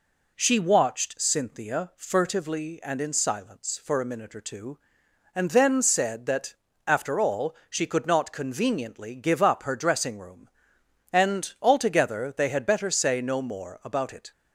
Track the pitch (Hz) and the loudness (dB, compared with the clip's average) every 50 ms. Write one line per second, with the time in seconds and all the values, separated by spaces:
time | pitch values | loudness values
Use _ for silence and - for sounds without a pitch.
0 | _ _ _ _ _ _ _ - - - 247 220 175 165 208 185 143 127 - - | _ _ _ _ _ _ _ -2 2 2 2 2 4 6 6 6 6 4 0 -4
1 | - - - - - - - 151 131 110 _ - 110 104 120 156 180 180 _ _ | -6 -6 -4 -4 -2 0 0 0 -2 -4 _ -12 -8 -4 -4 -4 -4 -6 _ _
2 | - - - 185 180 175 - 190 151 156 160 156 156 156 165 - - 143 139 131 | -8 0 2 2 2 2 -2 -4 -4 -4 -6 -6 -6 -8 -10 -12 -8 -6 -4 -4
3 | 147 151 147 - - - 104 104 95 110 - _ - - - - _ - 151 135 | -4 -2 -2 0 0 0 -2 -4 -8 -16 -20 _ -10 -10 -10 -10 _ -2 -2 -2
4 | 127 123 123 113 110 101 - 107 _ - - 98 104 127 147 _ _ _ _ _ | 0 -4 -6 -8 -10 -14 -14 -12 _ -12 -12 -10 -12 -12 -12 _ _ _ _ _
5 | _ _ _ _ _ _ _ 185 185 175 156 240 269 277 262 262 240 - - - | _ _ _ _ _ _ _ -2 -2 4 4 6 6 6 4 2 2 2 2 0
6 | 131 113 113 113 123 131 135 135 - - - _ _ _ _ _ _ - 151 139 | 0 -2 -4 -6 -4 -2 -2 -2 -4 -10 -16 _ _ _ _ _ _ 2 2 2
7 | - - 139 190 220 143 101 104 135 160 - _ _ _ - - 170 151 - 160 | 2 -2 0 0 0 0 0 -2 -4 -4 -6 _ _ _ -4 -4 -4 0 0 -2
8 | - 160 170 156 147 - - - 139 131 123 139 226 262 233 156 117 110 104 - | 2 4 2 2 2 0 -8 -6 -6 -6 -2 0 0 0 0 -2 -4 -8 -10 -12
9 | 107 110 123 131 113 160 165 143 196 180 131 - - 139 131 - 151 170 156 - | -12 -12 -12 -4 0 0 2 4 4 4 4 2 -2 -6 -4 0 0 0 2 2
10 | - 135 110 101 92 90 92 92 - _ _ _ _ _ _ _ _ _ _ _ | -2 -6 -6 -10 -14 -16 -18 -20 -20 _ _ _ _ _ _ _ _ _ _ _
11 | _ _ - 180 190 196 196 190 - - - _ - 233 277 269 - 214 160 165 | _ _ 4 4 4 4 2 -2 -6 -8 -10 _ 4 4 4 6 4 2 4 4
12 | 135 - 113 104 123 139 139 - 143 131 135 139 - - 214 202 202 190 - - | 2 2 -2 -6 -6 -6 -2 -2 -2 0 0 -2 0 0 0 0 0 -2 -2 0
13 | - 139 127 127 123 127 131 135 135 120 104 95 92 87 - - _ 123 - 139 | 2 2 0 0 -2 -2 -2 -2 -2 -4 -6 -8 -8 -10 -14 -14 _ -4 -4 -4
14 | 131 - - - _ - _ _ _ _ | -4 -4 -8 -16 _ -20 _ _ _ _